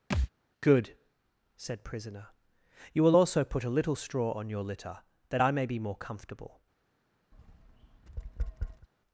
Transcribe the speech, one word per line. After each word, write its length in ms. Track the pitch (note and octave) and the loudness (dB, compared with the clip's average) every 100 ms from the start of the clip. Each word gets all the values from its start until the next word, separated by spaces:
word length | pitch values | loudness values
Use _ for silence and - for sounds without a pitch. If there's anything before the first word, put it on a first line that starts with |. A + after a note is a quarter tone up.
| _ - - _ _ _ | _ 0 0 _ _ _
"Good," 340 | D3+ C3 A2 - _ _ _ _ _ _ | 4 4 4 -16 _ _ _ _ _ _
said 280 | - A2+ | -12 -10
prisoner, 440 | - A#2 G#2+ G2+ G2+ _ _ _ _ - - | -10 -12 -12 -14 -18 _ _ _ _ -20 -6
"You 100 | D#3 | 4
will 140 | D#3+ | 6
also 300 | F3 F3+ D#3+ | 6 6 2
put 200 | C3+ C3+ | 0 -2
a 40 | A#2+ | 0
little 260 | C3 D#3 | 0 0
straw 380 | C#3+ - C3+ A2+ | -4 -4 -4 -2
on 160 | A2 G#2+ | -4 -6
your 140 | G#2 | -6
litter 400 | G2+ G2 F2+ F2 _ _ _ | -6 -8 -10 -14 _ _ _
that 140 | B2+ | 0
I 100 | B2+ | 2
may 160 | C#3 B2+ | 2 -2
be 120 | A#2+ | -4
more 180 | G#2+ G2 | -6 -8
comfortable." 640 | - G#2+ - G2+ - _ _ _ _ _ _ _ _ - - - - _ - _ - - - - - - - - - _ _ | -10 -12 -12 -16 -16 _ _ _ _ _ _ _ _ -20 -20 -20 -20 _ -20 _ -12 -12 -12 -4 -4 -4 -8 -8 -20 _ _